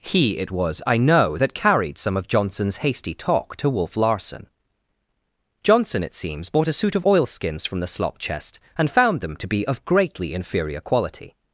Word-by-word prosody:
He 140 - +2
it 95 0 -5
was, 90 -4 -1
I 120 - +3
know, 155 +7 +4
that 135 0 0
carried 200 - +2
some 95 - 0
of 95 -1 -3
Johnson's 100 -2 0
hasty 125 - -2
talk - - -2
to 145 - +1
Wolf 130 - -3
Larsen. 110 -3 0 1.1
Johnson, 215 - +3
it 85 - -7
seems, 80 0 -3
bought 155 +1 +1
a - - +2
suit 200 +6 +2
of 190 -2 -2
oilskins 155 - +2
from 95 - -3
the 90 - -4
slop - - -1
chest - - -4 0.2
and 160 -2 +1
found 245 -4 +4
them 75 -1 -8
to - - -5
be 105 -1 -1
of 135 -2 -4
greatly 175 - 0
inferior 75 -4 -4
quality. - - -3
110 Hz, 185 wpm, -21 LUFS, -, 1.1 s, know